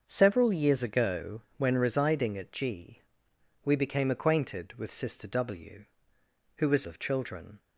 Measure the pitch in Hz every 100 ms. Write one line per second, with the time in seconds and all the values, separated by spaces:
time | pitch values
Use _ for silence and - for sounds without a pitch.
0 | _ - 196 247 240 175 147 135 117 123
1 | 107 90 82 107 _ _ 135 127 123 143
2 | 147 156 117 101 90 - 131 90 87 -
3 | _ _ _ _ _ _ - 143 139 139
4 | 131 123 156 160 131 95 90 120 110 -
5 | 117 - 98 127 120 92 85 95 - _
6 | _ _ _ _ _ - 147 139 - -
7 | - 135 120 90 85 104 _